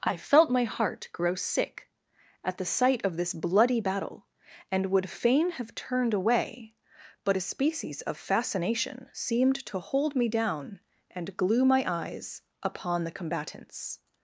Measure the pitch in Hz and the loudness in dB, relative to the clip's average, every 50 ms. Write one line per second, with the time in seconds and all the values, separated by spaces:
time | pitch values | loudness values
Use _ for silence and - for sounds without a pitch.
0 | - 185 170 170 - - - 302 330 - 254 247 247 214 - - 220 165 - - | 0 0 -2 -2 0 6 8 8 8 8 4 2 2 0 0 0 0 0 0 -6
1 | - - - - 170 175 185 180 - - - - 107 - _ - - _ _ _ | -12 -12 -6 0 0 0 0 -2 -6 -2 0 0 -2 -2 _ -20 -20 _ _ _
2 | _ _ _ _ _ _ _ _ - 190 185 - 185 - - - 247 254 269 226 | _ _ _ _ _ _ _ _ -6 -6 -4 -4 -6 -4 0 2 2 2 2 2
3 | - 190 165 160 175 170 - 165 170 175 180 202 233 247 247 233 202 196 190 202 | 0 -2 -2 -2 -4 -4 -4 -4 -4 2 4 4 4 4 4 0 0 0 -2 -2
4 | - - - - _ _ _ _ _ - - - - _ 190 190 190 185 190 190 | -4 -6 -10 -14 _ _ _ _ _ -20 -20 -20 -6 _ -2 0 0 4 2 2
5 | 170 165 - - - 240 254 294 330 359 349 - 226 226 - - - - 254 254 | 2 0 -10 0 2 4 4 6 4 2 0 -4 -8 -8 -8 -12 -6 -2 0 0
6 | 247 233 214 196 180 220 247 196 139 - - - 214 220 _ _ _ _ - - | 2 2 2 2 2 2 2 2 0 -2 -8 -12 -16 -18 _ _ _ _ -20 -20
7 | - - - _ _ 196 190 185 175 - - - - 320 320 - - 151 143 - | -20 -20 -20 _ _ 0 0 2 0 -4 -2 0 0 0 0 -2 -8 -8 -8 -6
8 | - - 156 - - - 190 220 233 - - 180 170 196 233 226 - - - - | -6 -6 -6 -6 -2 0 0 0 2 0 -2 0 0 0 0 -2 -4 -6 -6 -12
9 | - - - - - - 233 240 254 262 262 - - - - 185 - - - 277 | -16 -16 -12 -10 -4 -2 2 2 4 2 2 0 -4 -6 -6 -6 -4 -2 -2 0
10 | 294 302 285 262 240 226 214 226 226 208 165 147 143 220 196 - _ _ _ _ | 0 0 0 0 0 0 0 0 0 0 -2 -4 -6 -10 -12 -16 _ _ _ _
11 | _ _ - 180 170 180 - - 180 185 220 247 262 262 262 262 - - 175 170 | _ _ -8 -6 -6 -6 -2 -2 0 2 4 4 6 4 4 4 2 0 -2 -2
12 | 165 165 - - - - - - _ _ _ _ - 190 - - - 180 175 175 | -4 -6 -8 -8 -10 -12 -14 -16 _ _ _ _ -6 -6 -6 -4 -4 -2 0 0
13 | 170 165 165 - 175 160 170 156 151 - - - - _ - - - - - - | -2 -4 -6 -6 -6 -4 -4 -4 -4 -8 -10 -14 -16 _ -16 -14 -12 -12 -12 -14
14 | _ _ _ _ | _ _ _ _